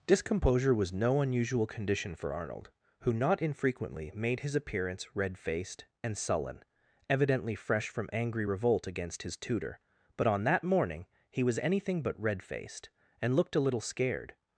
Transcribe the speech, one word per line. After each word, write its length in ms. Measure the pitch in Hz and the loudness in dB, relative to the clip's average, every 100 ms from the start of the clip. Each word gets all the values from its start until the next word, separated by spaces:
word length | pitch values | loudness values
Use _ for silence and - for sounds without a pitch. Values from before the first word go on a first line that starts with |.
| - | 4
Discomposure 640 | 190 - 208 139 127 135 | 2 4 2 4 4 4
was 180 | 113 92 | 2 2
no 300 | 92 117 139 | 0 2 2
unusual 460 | 135 123 120 127 110 | 2 0 0 0 -2
condition 480 | - 98 101 104 | -2 -2 -2 -2
for 180 | 80 73 | -6 -4
Arnold, 380 | 76 78 55 53 _ _ _ | -4 -6 -10 -14 _ _ _
who 120 | 127 | 0
not 280 | 113 135 190 | 2 2 2
infrequently 720 | 160 143 135 - 62 73 78 | 0 0 0 0 -8 -6 -8
made 240 | - 113 127 | -4 -2 -2
his 160 | 143 | -2
appearance 600 | 143 - 101 92 95 - | -4 -2 -4 -2 -6 -6
red 220 | 104 98 92 | -2 -2 -2
faced 480 | - 82 92 - - _ | -4 -2 -4 -12 -18 _
and 140 | 117 104 | -6 -4
sullen, 460 | - 87 65 65 _ _ _ _ - | 0 0 -2 -10 _ _ _ _ 0
evidently 460 | 135 139 131 107 | 2 4 2 0
fresh 340 | 104 - 110 - | -4 0 0 0
from 200 | - 104 | -6 -4
angry 340 | 113 117 113 | -2 -2 0
revolt 440 | 104 98 120 104 - | 0 2 4 2 0
against 360 | 90 87 - | -6 -6 -6
his 140 | 90 - | -8 -8
tutor, 440 | - 107 60 - _ _ _ | -4 -2 -2 -10 _ _ _
but 120 | - 120 | 0 2
on 180 | 101 | 4
that 180 | 113 170 | 2 0
morning 440 | 175 190 104 78 90 _ _ | 2 2 2 -4 -12 _ _
he 120 | 127 | 0
was 160 | 123 113 | 0 2
anything 420 | 127 196 - 180 | 0 0 0 -2
but 180 | 131 - | -2 -2
red 240 | 107 98 | -2 -2
faced, 480 | - 58 - - - _ _ _ | -6 -10 -10 -16 -18 _ _ _
and 140 | 120 | 2
looked 220 | 135 175 160 | 2 2 2
a 40 | |
little 200 | 135 123 | 2 0
scared. 540 | - - 127 78 60 - _ | -4 -2 -2 -2 -8 -18 _